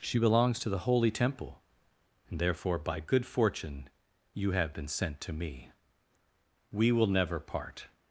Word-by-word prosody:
She - - 0
belongs 115 +1 +4
to - - -3
the 100 +4 -3
holy 120 -2 +4
Temple, 125 +5 -2 0.7
and 80 - -7
therefore 90 0 0
by 75 - -4
good 125 - +1
fortune 85 - -1 0.5
you 100 0 -2
have 90 -5 0
been 75 -3 -8
sent 75 0 -3
to - - -6
me; 75 -6 -8 1.0
we 110 +3 +3
will 115 -2 +4
never 90 -4 +1
part!' - - -8
95 Hz, 155 wpm, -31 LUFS, 80-115 Hz, 1.0 s, belongs